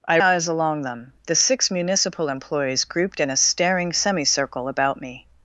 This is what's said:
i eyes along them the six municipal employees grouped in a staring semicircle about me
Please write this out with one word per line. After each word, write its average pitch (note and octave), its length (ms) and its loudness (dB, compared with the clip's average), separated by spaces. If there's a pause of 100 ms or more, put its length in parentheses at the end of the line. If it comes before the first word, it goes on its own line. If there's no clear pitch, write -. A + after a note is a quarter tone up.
i E3+ 140 4
eyes F3+ 260 4
along D#3+ 340 0
them B2 320 -10 (140)
the E3 80 0
six - 360 2
municipal F3+ 560 0
employees C3+ 560 -2
grouped F3 380 -2
in C#3 80 2
a C3+ 80 -2
staring F3 560 2
semicircle C#3 760 0
about C3+ 320 0
me B2+ 280 -14 (160)